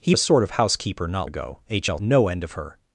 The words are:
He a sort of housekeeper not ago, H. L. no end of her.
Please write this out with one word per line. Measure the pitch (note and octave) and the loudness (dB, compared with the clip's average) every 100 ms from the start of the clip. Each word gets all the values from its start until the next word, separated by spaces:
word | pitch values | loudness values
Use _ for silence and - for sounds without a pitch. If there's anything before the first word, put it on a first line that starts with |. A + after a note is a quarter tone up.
He | - | 2
a | F3+ | 2
sort | - D3 | 4 4
of | G2 | 4
housekeeper | - G#2+ - G#2 - E2+ | 0 0 0 -6 -6 -4
not | F#2+ | -4
ago, | D#2 D2+ B1+ C#2 _ | -6 -8 -10 -14 _
H. | G#2 - | -4 -2
L. | E2 | -4
no | G#2 C3+ G2 | 2 4 4
end | F2+ | 0
of | E2+ | -6
her. | - D2+ - _ | -10 -12 -16 _